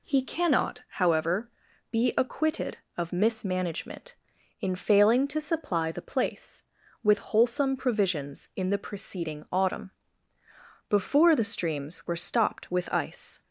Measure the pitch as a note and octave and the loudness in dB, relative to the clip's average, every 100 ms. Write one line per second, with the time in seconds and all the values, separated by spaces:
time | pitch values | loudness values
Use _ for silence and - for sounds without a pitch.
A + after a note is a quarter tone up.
0 | - C4+ C4 - F4 G3+ E3+ - - - | 2 0 0 0 2 2 0 -8 -16 0
1 | F3+ D#3+ D#3+ F#3+ A#3 _ _ _ _ A3+ | 2 2 0 -4 -4 _ _ _ _ 0
2 | B3 - C4 - D#4 D4+ - - _ - | 2 0 -4 0 -2 0 -6 -6 _ -6
3 | E3+ F3 G#3+ A3 F#3+ F#3 F3+ D#3+ - - | -4 0 0 0 -4 -2 -2 -4 -8 -12
4 | - - _ _ _ _ F#3 F3+ - G3+ | -14 -20 _ _ _ _ -4 -4 2 4
5 | G#3 B3 C#4 D#4 - D#4+ - E3+ D#3+ D#3+ | 6 4 0 -4 -2 -4 -2 -2 -2 -6
6 | - - A3+ G3+ - - _ _ _ _ | -4 -2 -2 -4 -12 -12 _ _ _ _
7 | G#3 G3+ - G#3+ A#3 - C4+ C4+ C4 G#3+ | 2 2 2 4 4 4 0 0 0 0
8 | G3 D#3 C#3+ - - - F#3 G3 - G3+ | 0 0 -6 -10 -10 -4 -2 -2 -4 -8
9 | - F3+ D#3+ D3+ - F#3 F#3+ - F#3+ _ | -6 -4 -4 -6 -4 0 0 -2 -10 _
10 | _ _ _ _ _ - - - _ G3+ | _ _ _ _ _ -20 -20 -20 _ -2
11 | - C#4+ E4+ C#4 G#3 - E3+ D3 - - | 2 4 6 4 2 0 -2 -4 -4 -6
12 | - E3+ - A#3+ G#3+ - - F3+ F3 F3 | -4 0 2 2 0 -2 -2 -2 0 -2
13 | D3 - - - _ | -2 -4 -6 -6 _